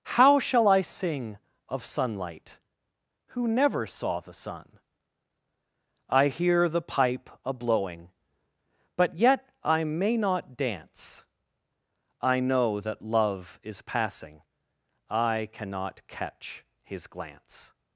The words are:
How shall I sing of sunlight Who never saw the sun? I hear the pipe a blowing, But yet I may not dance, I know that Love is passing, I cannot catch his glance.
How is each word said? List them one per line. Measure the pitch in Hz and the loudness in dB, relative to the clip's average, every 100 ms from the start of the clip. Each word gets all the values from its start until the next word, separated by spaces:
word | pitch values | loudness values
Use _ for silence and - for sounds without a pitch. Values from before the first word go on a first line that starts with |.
How | - - 269 285 | -2 6 6 6
shall | - 247 220 | 4 4 6
I | 196 | 4
sing | - - 180 147 113 101 _ _ _ | 2 -4 -4 -4 -6 -10 _ _ _
of | 131 | -8
sunlight | - - 123 104 87 82 - - _ _ _ _ _ _ _ | -4 -2 -2 -2 -6 -10 -20 -20 _ _ _ _ _ _ _
Who | 247 240 | -4 0
never | 226 277 160 110 | 2 2 0 -6
saw | - 110 87 | -4 -2 -4
the | 90 | -6
sun? | 90 - 85 - 101 _ _ _ _ _ _ _ _ _ _ _ _ _ | -12 -10 -12 -14 _ _ _ _ _ _ _ _ _ _ _ _ _ _
I | 131 143 | 2 2
hear | - 175 175 175 | 2 2 2 2
the | 165 | 0
pipe | - - 127 127 - - | -2 0 2 0 -10 -10
a | 131 | -8
blowing, | 131 120 110 95 85 90 _ _ _ _ _ _ _ _ - | -4 0 0 0 -8 -16 _ _ _ _ _ _ _ _ 0
But | 180 160 | 0 4
yet | 240 269 _ _ | 4 4 _ _
I | - 160 | 0 0
may | 156 156 202 233 | 0 -2 0 0
not | 208 185 - 123 | 0 -2 -4 -4
dance, | 131 92 76 - - - _ _ _ _ _ _ _ _ _ _ | -2 -2 -10 -18 -18 -18 _ _ _ _ _ _ _ _ _ _
I | 131 127 | 0 2
know | 127 131 120 104 | 2 2 2 0
that | 104 - | -4 -8
Love | 107 113 107 98 87 - | 0 2 2 0 -8 -14
is | 107 104 | -12 -12
passing, | - 120 110 - 80 76 _ _ _ _ _ _ _ | -4 -2 -2 -6 -16 -18 _ _ _ _ _ _ _
I | 110 117 110 110 | 0 0 0 -4
cannot | - 101 95 95 - _ | -8 -8 -6 -6 -10 _
catch | - 87 _ - - _ _ | -8 -8 _ -18 -18 _ _
his | _ 95 - | _ -12 -10
glance. | 90 80 73 _ - - _ _ | -12 -12 -14 _ -20 -20 _ _